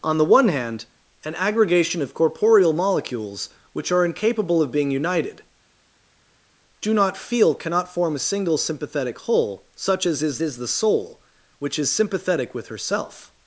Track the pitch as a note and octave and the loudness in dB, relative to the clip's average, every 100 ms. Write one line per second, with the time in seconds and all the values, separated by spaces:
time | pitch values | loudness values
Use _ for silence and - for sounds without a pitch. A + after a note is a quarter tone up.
0 | D#3 D#3 D#3 B3 A#3+ C#3+ A#2 A2 - _ | 0 0 6 6 4 0 -4 -8 -12 _
1 | _ _ D#3 D#3+ G3 G#3+ G3 F3 E3+ F3+ | _ _ -12 -4 -2 2 4 4 2 -2
2 | C#3 - D#3+ - A3 G#3+ F3 D#3 G3 F3 | -4 0 0 2 4 6 6 2 0 0
3 | - A#2+ G#2 G2+ - _ _ - D3+ F3+ | -2 -6 -6 -10 -14 _ _ -8 0 2
4 | F3 E3+ G#3+ A3+ E3+ E3+ C#3+ C#3+ C#3+ C3+ | 2 0 -2 0 0 2 2 0 0 0
5 | D#3+ F3+ C3 - _ _ _ _ _ _ | 0 -2 -2 -8 _ _ _ _ _ _
6 | _ _ _ _ _ _ _ _ G#3 G#3+ | _ _ _ _ _ _ _ _ 0 2
7 | F#3+ - - A#3+ F#3 C#3+ E3 F3 F3+ - | 2 0 -4 4 4 4 -2 -2 -2 -2
8 | E3+ C#3+ - G3+ F#3 D#3 - D#3 D3 D3 | -2 -2 -2 -2 0 0 -2 -6 -4 -4
9 | B2+ - - G#3+ A2+ G2 _ - - F#3 | -4 -6 0 0 0 -6 _ -8 -2 0
10 | F3+ D3 D3+ C3+ D#3 A#2+ A#2+ - A3 D#3 | 0 -2 -4 -2 -6 -6 -6 -2 0 0
11 | F2+ - _ _ _ _ C#3+ - C#3+ - | -2 -18 _ _ _ _ -6 -4 -2 -2
12 | G#3+ F#3+ - E3 B2 B2 G#2 A2 - G3+ | -2 -2 -2 -2 -2 -8 -10 -10 -4 -4
13 | - - - _ | -6 -14 -20 _